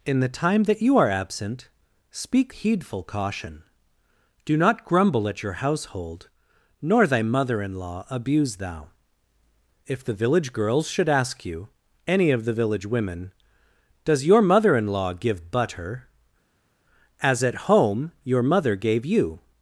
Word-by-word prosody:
In 140 -2 0
the 130 0 +1
time 175 +11 +1
that 215 0 0
you 255 +3 +5
are 220 - +5
absent, 100 +5 -6 0.5
Speak 260 0 -1
heedful 185 - -3
caution, 95 -6 -7 0.8
Do 155 - +1
not 225 +9 +3
grumble 180 - +3
at 100 - -6
your 100 -2 -5
household, 95 - -6 0.5
Nor 220 +9 +5
thy 130 - +1
mother 120 0 -1
in 95 -1 -8
law 90 0 -10
abuse 135 -1 -1
thou. 90 -6 -11 1.0
"If 130 -1 -7
the 120 - -3
village 125 - 0
girls 115 +9 0
should 185 -2 0
ask 130 -2 0
you, 85 +2 -10 0.4
Any 180 -3 +3
of 120 -4 -1
the 120 - -1
village 110 -3 -2
women, 95 -5 -5 0.7
'Does 150 -4 +2
your 200 +9 +7
mother 210 - +5
in 110 -2 -1
law 95 -2 -2
give 90 -3 -5
butter, 120 +1 -5 1.1
As 130 -2 +2
at 120 - -2
home 160 - +3
your 125 -1 +1
mother 140 - +2
gave 110 +5 -1
you?' 155 - 0
125 Hz, 150 wpm, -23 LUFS, 100-160 Hz, 1.1 s, your